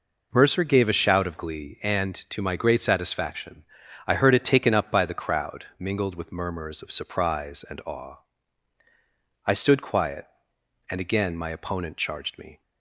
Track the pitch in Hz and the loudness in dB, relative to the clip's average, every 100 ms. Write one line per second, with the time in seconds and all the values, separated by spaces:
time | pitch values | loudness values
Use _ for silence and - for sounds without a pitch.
0 | _ _ _ 117 139 - 156 135 110 104 | _ _ _ 4 4 4 4 4 4 2
1 | - 95 90 80 82 78 73 - 104 101 | 4 4 2 -6 -8 -8 -10 -8 -2 -2
2 | 98 92 - - 98 90 117 117 - 90 | -2 -6 -10 -4 -4 0 2 2 2 2
3 | 87 - 80 - - 76 _ - - - | 0 -2 -6 -8 -14 -18 _ -20 -20 -14
4 | - 95 135 127 - 131 123 107 - 101 | -2 4 6 4 4 4 6 2 2 0
5 | 87 87 - 80 73 71 - _ 95 98 | 0 -4 -4 -4 -4 -12 -18 _ -6 -4
6 | 98 87 82 87 87 85 78 78 - - | -4 -6 -10 -6 -6 -6 -8 -10 -6 -6
7 | - - 87 76 73 71 - 76 - 69 | -4 -2 0 -2 -6 -10 -10 -12 -10 -10
8 | 67 - _ _ _ _ _ _ _ _ | -12 -18 _ _ _ _ _ _ _ _
9 | _ _ _ _ 98 101 - 139 - 98 | _ _ _ _ 0 2 4 4 2 -2
10 | 80 69 - _ _ _ _ _ - 92 | -2 -6 -16 _ _ _ _ _ -10 -8
11 | 92 107 95 85 82 80 - 95 82 78 | -2 0 0 -4 -8 -8 -6 -6 -6 -6
12 | - 76 - - 76 76 _ _ | -6 -6 -10 -12 -20 -20 _ _